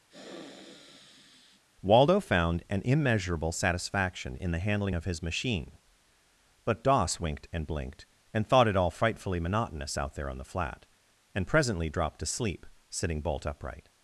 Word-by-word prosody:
Waldo 135 - +8
found 85 - +1
an 100 -2 -2
immeasurable 105 - +2
satisfaction 90 -4 -1
in 85 +6 -4
the 85 - -1
handling 100 0 -1
of 85 -1 -4
his 90 -4 -4
machine; 90 - -2 0.9
but - - -1
Doss - - +4
winked 80 -4 -6
and 80 -3 -5
blinked, 70 -6 -8 0.3
and 110 -2 0
thought 125 -1 +8
it 105 - +1
all 90 -3 +3
frightfully 100 -4 -1
monotonous 85 -2 -3
out 70 +2 -4
there 70 -2 -7
on 65 - -8
the 65 - -12
flat, - - -6 0.5
and 95 -3 -2
presently 115 - +2
dropped - - -3
to - - -6
sleep, - - -2 0.2
sitting 75 -2 -3
bolt - - -4
upright. - - -9
90 Hz, 150 wpm, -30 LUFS, 80-105 Hz, 0.9 s, Waldo